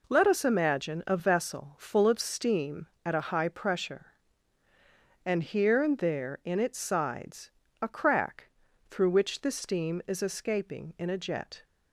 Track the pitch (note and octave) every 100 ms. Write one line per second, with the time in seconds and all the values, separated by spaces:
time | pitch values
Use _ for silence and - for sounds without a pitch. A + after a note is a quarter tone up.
0 | _ C4+ G4 F4 C4+ G3+ D#3+ C#3 - D#3+
1 | - F#3+ F#3+ F3 - - C#3+ - - G#3+
2 | G#3 A#3 - - A#3+ G3 C#3+ - D#3 _
3 | E3+ D#3+ - E3+ E3 - G3+ F3 - C#3
4 | - _ _ _ _ _ _ _ _ _
5 | _ _ F#3 F3 E3 G#3 G3+ A#3+ D4+ C#4
6 | E3+ D3 B2+ C#3+ - F#3 A#3+ - - F3+
7 | C#3+ B2 - - - _ _ _ A3+ -
8 | D#4 G#3+ F#2 - - _ _ _ _ -
9 | F#3 F#3 G3 - C#4+ - - F3+ D#3+ F3
10 | - F#3+ G3 - - G#3 G3 C3 D#3 -
11 | F3 F#3+ F3 C#3 - - _ _ _